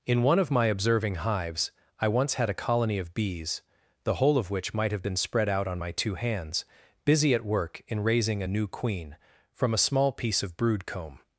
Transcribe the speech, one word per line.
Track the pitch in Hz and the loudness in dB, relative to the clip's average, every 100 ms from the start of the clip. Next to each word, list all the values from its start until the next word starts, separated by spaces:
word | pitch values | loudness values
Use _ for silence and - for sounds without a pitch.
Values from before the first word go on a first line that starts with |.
| - | 2
In | 120 | 2
one | 123 180 | 4 2
of | 170 | 2
my | 131 | 2
observing | 117 98 107 113 104 | 2 2 2 2 0
hives, | 90 104 101 85 82 - _ _ _ | -2 -2 -2 -2 -4 -6 _ _ _
I | 110 | 2
once | 113 139 | 2 0
had | - 110 | 0 -2
a | |
colony | 98 - 120 113 101 | -2 0 2 2 0
of | 85 | -4
bees, | 110 104 87 82 - _ _ _ _ | -2 -2 -2 -6 -8 _ _ _ _
the | - | -4
whole | 95 139 143 | 2 4 4
of | 92 | 0
which | 98 - | -4 -2
might | 107 107 | -2 0
have | 101 | 0
been | 98 92 | -2 -4
spread | - 113 104 | -2 0 2
out | 98 95 | 0 -2
on | 90 | -4
my | 87 | -4
two | - 107 | -4 -4
hands, | 87 120 104 80 76 - _ _ _ | -2 -2 -2 -4 -6 -8 _ _ _
busy | - 151 147 | 2 4 4
at | 117 | 2
work | 104 104 82 - - | 2 0 0 -8 -6
in | 107 | -2
raising | 107 117 110 101 | 2 2 2 0
a | |
new | 92 104 107 | 0 -2 -2
queen, | - 120 95 78 73 _ _ _ | -4 -4 -4 -8 -14 _ _ _
from | _ 120 | _ 0
a | 110 | 0
small | - 135 139 | 0 2 0
piece | - 117 - | 0 -2 -2
of | 95 - | -4 0
brood | 117 104 | 0 0
comb. | - 95 80 67 _ | -4 -8 -10 -14 _